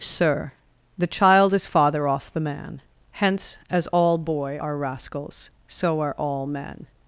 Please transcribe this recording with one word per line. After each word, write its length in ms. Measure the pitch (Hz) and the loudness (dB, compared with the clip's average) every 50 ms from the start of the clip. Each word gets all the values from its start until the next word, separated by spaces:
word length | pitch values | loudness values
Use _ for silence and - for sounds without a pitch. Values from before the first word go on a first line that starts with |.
| - | -2
Sir, 480 | - - - 175 160 139 - - 135 - _ _ _ _ _ _ _ _ | -2 0 2 2 2 2 0 -6 -10 -14 _ _ _ _ _ _ _ _
'the 100 | - 175 | -4 -4
child 460 | 170 - - 208 185 190 196 196 196 190 | -4 0 4 6 8 8 8 6 6 4
is 140 | 190 - | 0 -2
father 400 | - - 165 147 147 147 147 147 | 2 4 4 4 4 2 0 0
off 260 | 139 135 135 - - _ | 0 -2 -2 -6 -8 _
the 60 | 160 | -4
man;' 420 | 156 151 143 - - - - 135 _ _ _ _ _ _ | -4 -4 -6 -8 -10 -12 -14 -14 _ _ _ _ _ _
hence, 460 | - - 208 190 196 190 - - - - - _ | -4 0 0 0 0 0 -4 -8 -10 -12 -8 _
as 180 | - 175 165 | -2 -2 0
all 300 | - - 175 170 170 170 | 2 2 4 4 4 2
boy 420 | 165 160 165 160 147 139 139 143 151 | 2 0 -2 -2 -2 -2 -4 -6 -6
are 180 | - 151 147 | -6 -6 -4
rascals, 760 | 143 143 135 131 127 - - - 143 147 - - - - - _ _ _ | -4 -4 -6 -6 -8 -10 -8 -8 -8 -8 -8 -8 -10 -10 -10 _ _ _
so 340 | _ - - - 170 160 156 | _ -4 -2 0 0 0 0
are 140 | 151 143 - | -2 -2 -2
all 300 | - - 147 139 139 135 | -4 -4 -2 -2 -4 -4
men. 400 | 143 147 139 143 - - - - - _ _ _ | -4 -6 -6 -8 -10 -12 -14 -18 -20 _ _ _